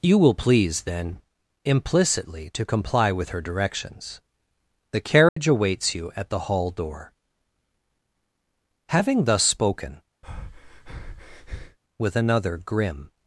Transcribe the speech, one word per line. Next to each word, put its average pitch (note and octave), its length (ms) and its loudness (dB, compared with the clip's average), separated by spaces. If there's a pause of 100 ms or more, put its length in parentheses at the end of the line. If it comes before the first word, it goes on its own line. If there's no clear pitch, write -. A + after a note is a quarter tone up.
You G3 140 6
will D3+ 160 8
please, G2+ 480 2
then, F2 400 -6 (420)
implicitly C3 880 0
to A2+ 140 -4
comply A2 460 0
with F#2 180 -4
her F2 120 -6
directions. - 800 -6 (720)
The A2 100 -2
carriage D#3 460 4
awaits G#2 460 2
you E2+ 220 -8
at G2 160 -8
the G2 180 -4
hall F2+ 220 0
door.' D#2 420 -10 (1800)
Having G#3+ 360 2
thus A2 180 2
spoken, F2+ 580 -2 (2000)
with G#2+ 180 -2
another A2+ 440 0
grim F2 520 -4 (160)